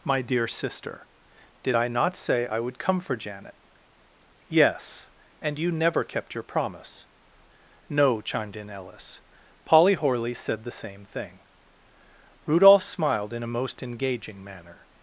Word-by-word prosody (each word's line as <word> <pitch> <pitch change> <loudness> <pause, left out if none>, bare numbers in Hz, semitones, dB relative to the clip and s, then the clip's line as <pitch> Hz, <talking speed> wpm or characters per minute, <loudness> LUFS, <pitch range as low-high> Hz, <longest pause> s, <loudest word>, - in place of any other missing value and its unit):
"My 135 -5 +1
dear 120 -1 0
sister, - - -5 0.5
did 125 -3 +1
I 120 +1 +2
not 120 +10 +1
say 120 -7 +1
I 110 0 -2
would 125 +2 -6
come 185 -1 0
for 135 -8 -4
Janet?" 100 -3 -11 0.9
"Yes, - - +2 0.3
and 150 -1 -3
you 170 +2 0
never 165 +1 +1
kept - - -7
your - - -6
promise." - - -5 0.8
"No," 140 -6 +3
chimed 105 -1 -4
in 105 -1 -11
Ellis. 95 -2 -10 0.4
"Polly 170 +5 +7
Horley 120 -6 -1
said 110 -1 -2
the 120 - -7
same 100 -3 -5
thing." - - -10 1.1
Rudolph 195 +5 +8
smiled 120 - 0
in 120 0 -5
a 120 0 -6
most 130 +2 -3
engaging 120 -4 -5
manner. 90 -3 -16
120 Hz, 145 wpm, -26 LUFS, 110-150 Hz, 1.1 s, Rudolph